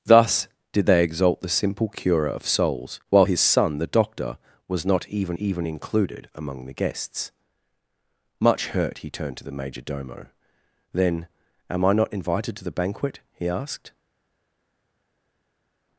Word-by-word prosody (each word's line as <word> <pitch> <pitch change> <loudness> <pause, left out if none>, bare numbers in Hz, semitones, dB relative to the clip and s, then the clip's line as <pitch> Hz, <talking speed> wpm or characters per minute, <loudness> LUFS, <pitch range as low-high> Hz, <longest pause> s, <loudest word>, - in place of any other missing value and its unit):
Thus 115 0 +8 0.2
did 100 - +2
they 90 -4 +7
exalt 85 +2 +2
the 90 - -6
simple 100 +5 +1
curer 85 -6 +1
of - - -6
souls, 60 +1 0
while 100 -1 +8
his 90 -3 +2
son, 75 - +5
the 80 - -1
doctor, 110 -1 0 0.3
was 90 -2 -3
not 95 -2 +1
even 95 -4 -3
even 95 -4 -2
included 90 +6 -2
among 70 -4 -8
the 65 - -11
guests. - - -4 1.1
Much - - +4
hurt - - -2
he - - -10
turned - - -6
to - - -12
the - - -10
Major 70 -1 -7
Domo. 70 -3 -9 0.7
"Then 85 -2 0 0.4
am 90 +1 -1
I 95 - +6
not 110 +1 +2
invited 95 -5 -3
to - - -12
the - - -4
banquet?" 100 +10 -3
he 90 - -4
asked. 115 +12 -5
90 Hz, 150 wpm, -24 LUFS, 80-100 Hz, 1.1 s, Thus